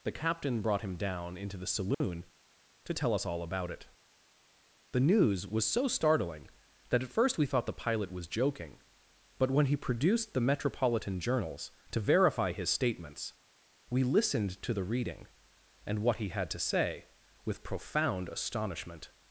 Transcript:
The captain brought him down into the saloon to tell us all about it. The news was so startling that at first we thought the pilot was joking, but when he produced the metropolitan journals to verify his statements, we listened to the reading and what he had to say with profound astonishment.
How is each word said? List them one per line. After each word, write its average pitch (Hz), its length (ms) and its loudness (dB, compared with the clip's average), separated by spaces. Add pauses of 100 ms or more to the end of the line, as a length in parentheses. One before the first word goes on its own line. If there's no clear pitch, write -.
The - 80 -2
captain 151 500 -2
brought 101 200 2
him 95 160 -4
down 90 420 -4
into 98 200 -6
the 90 100 -6
saloon 92 580 -2 (600)
to 175 80 -6
tell 135 200 0
us 101 120 0
all 85 180 -4
about 87 280 -4
it. - 160 -12 (1040)
The 127 80 4
news 131 460 4
was 107 200 0
so 262 200 0
startling 95 640 0 (400)
that 123 140 2
at 127 60 -8
first 240 280 2
we 151 80 4
thought 127 220 0
the 92 60 -4
pilot 107 380 -2
was 90 160 -6
joking, 113 520 -2 (580)
but 131 140 2
when 143 160 6
he 143 100 4
produced 147 560 2
the 127 80 2
metropolitan 120 800 2
journals 90 520 -2 (200)
to - 80 -2
verify 123 540 4
his 92 160 -4
statements, 82 640 -2 (560)
we 127 140 2
listened 123 580 2
to - 120 -4
the 95 100 -2
reading 95 440 -4 (580)
and 107 140 -2
what 110 180 2
he 101 120 -4
had 92 220 -4
to 87 80 -6
say 98 480 -2 (380)
with - 180 -4
profound 101 680 -2
astonishment. 90 800 -6 (220)